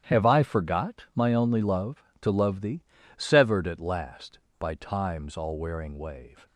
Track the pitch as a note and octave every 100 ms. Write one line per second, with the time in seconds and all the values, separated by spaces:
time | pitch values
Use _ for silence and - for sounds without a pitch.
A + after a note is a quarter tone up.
0 | - A#2+ A2 D3 C#3 A2 E2 F2 F3 -
1 | - - A#2+ A#2 A#2+ A2+ G#2 F#2 G#2 D3+
2 | _ _ G#2+ G2 G2+ F#2+ G#2 E3 _ _
3 | - - - D3+ A#2+ G#2 F2 E2+ E2+ F2+
4 | C#2 - - _ _ _ E2 D#2+ - G2+
5 | F#2+ E2 D2 D#2+ D#2+ D#2 E2 E2 D#2 C#2+
6 | D#2 C2+ A#1+ - _